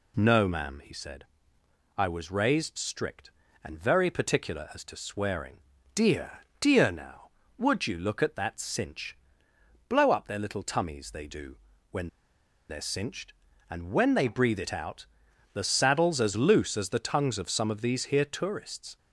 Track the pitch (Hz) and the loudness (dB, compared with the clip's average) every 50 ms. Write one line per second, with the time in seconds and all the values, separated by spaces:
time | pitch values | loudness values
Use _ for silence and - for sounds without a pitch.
0 | _ _ _ 104 101 113 117 113 101 92 87 80 73 69 67 73 - - 67 - | _ _ _ 4 6 6 8 6 6 4 0 -2 -6 -8 -10 -14 -16 -16 -16 -14
1 | - 73 67 - - _ _ _ _ _ _ _ _ _ _ _ _ _ _ - | -12 -12 -12 -14 -16 _ _ _ _ _ _ _ _ _ _ _ _ _ _ 0
2 | 98 92 85 85 82 82 92 101 104 120 143 160 156 - _ - - - - - | 0 0 0 -4 -6 -4 0 2 2 4 2 2 0 -4 _ -8 -8 -8 -4 -4
3 | 117 82 - - _ - _ _ _ _ _ _ - 80 80 78 85 117 160 185 | -6 -6 -6 -12 _ -20 _ _ _ _ _ _ -14 -12 -12 -4 0 2 4 4
4 | 185 175 - - - - - 131 - - 87 73 76 - - - - - - - | 4 2 0 -2 0 2 0 0 0 -2 -8 -8 -8 -12 -14 -16 -16 -16 -16 -14
5 | - - - 104 101 101 95 82 69 65 - - _ _ _ _ _ _ _ - | -14 -10 -4 -2 0 0 0 -2 -4 -8 -16 -20 _ _ _ _ _ _ _ 2
6 | 226 214 143 - - - - - - _ _ _ - 285 285 233 147 104 87 78 | 4 4 4 2 -2 -10 -14 -20 -20 _ _ _ 2 6 6 6 6 4 2 -4
7 | 69 67 - - - - _ _ _ _ _ - 226 277 269 190 - - 90 82 | -12 -14 -18 -20 -20 -20 _ _ _ _ _ -2 0 0 0 0 -2 -4 -4 -2
8 | 87 104 104 - 147 - _ - 98 110 _ - - - - - 98 76 - - | -2 -4 0 0 0 0 _ -4 -6 -6 _ -8 -10 -8 -6 -6 -6 -6 -8 -12
9 | - - - _ _ _ _ _ _ _ _ _ _ _ _ _ _ _ 240 277 | -14 -14 -14 _ _ _ _ _ _ _ _ _ _ _ _ _ _ _ 2 4
10 | 294 262 156 104 - - 104 104 104 104 - 101 92 - - 127 101 82 73 71 | 4 4 4 2 0 -4 -4 -4 -4 -4 -4 -6 -6 -2 -2 -2 -2 -2 -6 -10
11 | 67 - - 80 76 73 73 76 71 67 67 - _ _ _ _ _ _ - 98 | -12 -12 -12 -12 -12 -10 -10 -10 -10 -12 -14 -18 _ _ _ _ _ _ -6 -6
12 | 87 82 _ _ _ _ _ _ _ _ _ _ _ - 78 73 - - - 92 | -6 -6 _ _ _ _ _ _ _ _ _ _ _ -12 -12 -10 -8 -6 -6 -6
13 | 98 139 - - - - - _ _ _ _ _ _ _ 87 85 87 87 104 180 | -6 -6 -8 -10 -14 -16 -20 _ _ _ _ _ _ _ -10 -8 -8 -2 0 2
14 | 233 277 269 208 147 120 - 123 123 120 107 95 87 - - 82 78 87 - - | 2 4 4 2 2 0 2 2 2 2 2 0 -4 -6 -6 -6 -6 -8 -10 -12
15 | - _ _ _ _ _ _ _ _ _ _ 101 98 - - - 143 131 143 147 | -20 _ _ _ _ _ _ _ _ _ _ -6 -4 -2 0 4 4 4 6 4
16 | 170 175 165 127 113 107 92 104 127 175 220 151 101 - - 107 98 - - 117 | 4 2 2 2 0 2 2 2 4 6 6 6 4 2 -2 -4 -4 -2 -2 -4
17 | - - - 147 143 135 110 101 87 - - - 113 107 107 107 113 120 127 127 | -2 0 0 2 2 2 0 -2 -4 -4 -2 0 0 0 -2 0 0 -2 0 -2
18 | - - 143 143 143 143 - - 175 185 208 127 - - - - - - - _ | -2 0 2 2 2 0 -4 -6 -4 -4 -4 -8 -10 -12 -14 -14 -14 -16 -18 _
19 | _ _ | _ _